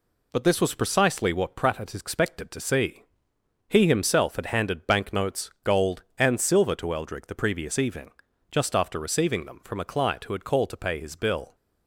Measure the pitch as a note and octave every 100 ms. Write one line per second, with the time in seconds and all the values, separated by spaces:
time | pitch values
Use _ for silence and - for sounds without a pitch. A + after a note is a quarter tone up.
0 | _ _ _ B2 D3 E3 - - A#2+ -
1 | F#3+ - G2 E2+ F#2 - C3 - G#2+ G2
2 | - - F3 - - - - C3+ G2+ -
3 | _ _ _ _ _ _ _ G#3 F3+ A#2
4 | - D#3+ F2 - - A2+ G#2 E2 - G2+
5 | G2 G2+ G2 - - _ - G2 F#2+ F2+
6 | _ - C3 A#2+ - F#3+ D3+ E2+ E2+ D#2+
7 | D#2+ C#2+ - - A2 E2+ D2+ - C3 D#2+
8 | C2 _ _ _ _ D3+ - G#2 F2+ E2
9 | D#2 - E3 G#2+ C#2+ - - G2+ F2 C#3+
10 | B2 C#2+ - G2 - C#3 A2+ - F#2 D#2
11 | D#2 D#2+ - E2 B1 _ _ _